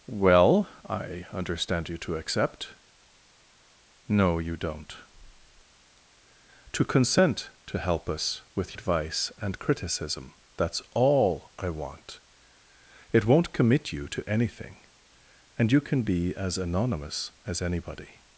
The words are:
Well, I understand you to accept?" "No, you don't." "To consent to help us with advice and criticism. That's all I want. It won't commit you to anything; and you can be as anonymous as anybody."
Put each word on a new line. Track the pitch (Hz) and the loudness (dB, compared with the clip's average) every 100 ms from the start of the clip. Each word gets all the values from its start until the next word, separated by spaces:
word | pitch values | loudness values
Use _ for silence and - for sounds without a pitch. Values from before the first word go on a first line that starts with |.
| - | -10
Well, | 113 95 90 95 175 - - | 2 6 8 8 6 2 -8
I | - 98 80 87 87 | -8 -6 -6 -10 -8
understand | 101 90 85 - 87 80 | -8 -4 -4 -2 -2 -2
you | 85 | -8
to | - | -6
accept?" | 80 - 107 123 - - - _ _ _ _ _ _ _ _ _ _ _ _ - | -6 -4 -2 -2 -4 -16 -16 _ _ _ _ _ _ _ _ _ _ _ _ 0
"No, | 104 92 82 | 4 4 2
you | 82 82 | -2 -4
don't." | 82 76 76 - - - - - - _ _ _ _ _ _ _ _ _ _ - - | -4 -6 -12 -18 -20 -20 -20 -20 -20 _ _ _ _ _ _ _ _ _ _ -20 -12
"To | - | -4
consent | 135 139 123 - 185 107 - _ - | 0 2 2 4 4 2 -8 _ -8
to | 90 | -6
help | 90 82 - | -2 -2 -2
us | 78 - - - | -6 -6 -8 -8
with | - 90 | -6 -6
advice | - - 85 78 - - - | -6 -2 -2 -2 -6 -8 -6
and | 101 95 | -8 -4
criticism. | - 139 87 - 76 - 65 _ _ - | -2 -2 -4 -6 -6 -8 -12 _ _ -2
That's | 85 - - | -2 -2 -6
all | 113 131 143 104 76 - - | 2 4 4 2 0 -8 -6
I | 92 | -6
want. | 78 71 69 - - _ _ _ _ _ _ _ - - | -4 -8 -12 -20 -20 _ _ _ _ _ _ _ -20 0
It | 117 104 | 2 6
won't | 147 170 | 4 4
commit | - 120 139 - | 2 4 4 0
you | 73 71 | -8 -6
to | - - | -8 -2
anything; | 107 117 - - - _ _ _ _ _ _ _ - | 0 -2 -4 -16 -18 _ _ _ _ _ _ _ 0
and | 113 | 4
you | 139 | 4
can | - 139 | 4 0
be | 104 90 87 | 2 0 0
as | - 95 92 | -2 -4 -2
anonymous | 90 87 123 82 73 - - _ - | -2 0 0 -2 -6 -10 -10 _ -8
as | 85 | -4
anybody." | 87 87 78 76 - - _ | -2 -4 -6 -14 -16 -20 _